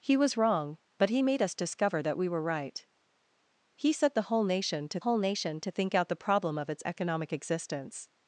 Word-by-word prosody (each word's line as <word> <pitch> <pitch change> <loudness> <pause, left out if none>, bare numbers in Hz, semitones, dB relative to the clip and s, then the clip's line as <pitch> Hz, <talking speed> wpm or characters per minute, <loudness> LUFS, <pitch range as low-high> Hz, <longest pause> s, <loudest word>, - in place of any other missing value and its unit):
He 275 -1 +4
was 280 -2 +3
wrong; 170 -10 +2 0.2
but 195 +2 +4
he 260 +3 +3
made 265 -1 +2
us 185 - 0
discover 175 -1 0
that 150 0 -1
we 185 0 0
were 170 -2 -2
right. 155 -4 -4 0.9
He 300 +1 +2
set 295 -2 +2
the 220 - +3
whole 225 +2 +1
nation 185 -6 -1
to 180 - -4
whole 235 +3 +1
nation 195 -6 -1
to 190 - -4
think 190 +1 -2
out 180 -2 +4
the 175 - -2
problem 180 -4 +1
of 150 +1 -5
its 150 - -5
economic 170 -3 -3
existence. 155 -2 -5
180 Hz, 210 wpm, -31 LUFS, 160-215 Hz, 0.9 s, He